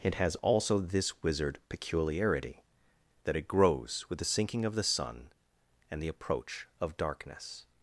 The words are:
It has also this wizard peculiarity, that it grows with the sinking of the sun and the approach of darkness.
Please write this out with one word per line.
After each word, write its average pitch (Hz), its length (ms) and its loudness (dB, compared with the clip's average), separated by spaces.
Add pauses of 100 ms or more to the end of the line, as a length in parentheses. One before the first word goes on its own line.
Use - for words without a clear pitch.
It 92 140 2
has 87 200 2
also 107 440 4
this 92 420 -2
wizard 73 460 0
peculiarity, 80 960 -2 (640)
that 78 100 0
it 78 120 -4
grows 82 600 4
with 90 100 -4
the - 60 -4
sinking 107 380 0
of 107 120 -2
the 107 80 0
sun - 460 -2 (640)
and 76 100 -6
the 80 60 -2
approach - 600 -4 (120)
of 82 180 -4
darkness. - 680 -6 (180)